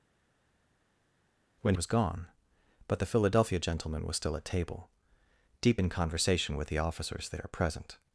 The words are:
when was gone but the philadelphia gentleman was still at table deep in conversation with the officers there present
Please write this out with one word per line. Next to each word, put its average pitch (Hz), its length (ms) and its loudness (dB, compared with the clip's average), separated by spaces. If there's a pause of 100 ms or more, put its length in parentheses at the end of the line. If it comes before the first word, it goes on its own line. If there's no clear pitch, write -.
(1600)
when 101 140 4
was 85 160 2
gone 98 400 0 (580)
but - 140 0
the 95 60 0
philadelphia 107 520 4
gentleman 80 480 -2
was 82 100 -4
still 78 200 -2
at 78 100 -8
table 90 440 -4 (720)
deep 120 220 4
in 92 100 2
conversation 85 680 0
with 73 100 -4
the 78 120 -2
officers - 500 -4
there - 240 -8
present - 440 -2 (180)